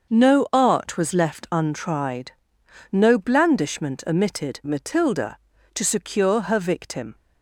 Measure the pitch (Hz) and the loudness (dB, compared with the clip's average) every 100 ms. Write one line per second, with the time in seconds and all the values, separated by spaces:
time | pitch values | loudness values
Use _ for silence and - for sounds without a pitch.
0 | _ 226 262 277 - 262 254 151 - - | _ 4 6 4 4 2 4 2 -2 -4
1 | 160 180 160 - - 165 160 147 - 151 | 0 2 0 -2 -4 -2 -2 -4 -6 -4
2 | 139 123 127 _ _ _ _ - - 196 | -4 -6 -12 _ _ _ _ -20 -4 2
3 | 220 240 240 262 339 247 147 - 147 131 | 4 4 2 2 4 2 0 -4 -6 -6
4 | - 165 202 - 143 - 143 147 - 330 | -2 0 -2 -4 -10 -8 -6 -6 -4 -2
5 | 330 160 107 - _ _ _ - 202 208 | 0 -2 -6 -10 _ _ _ -6 -4 -4
6 | - 220 190 220 180 220 180 170 - - | -4 0 2 0 0 -2 -2 -6 -6 -12
7 | 113 - _ _ | -12 -16 _ _